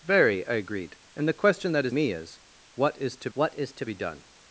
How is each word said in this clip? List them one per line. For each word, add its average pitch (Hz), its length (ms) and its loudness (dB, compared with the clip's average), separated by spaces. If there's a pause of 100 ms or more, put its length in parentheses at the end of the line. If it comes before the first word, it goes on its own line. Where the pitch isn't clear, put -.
"Very," 143 440 4
I 120 80 -2
agreed; 98 420 -6 (180)
"and 151 120 0
the 160 60 2
question 190 400 2
that 147 120 2
is 123 100 -2
me 143 180 2
is, 82 280 -10 (360)
what 143 240 0
is 135 180 -4
to - 160 -8
what 147 220 0
is 139 160 -4
to - 120 -8
be 113 100 -6
done?" 87 300 -6 (260)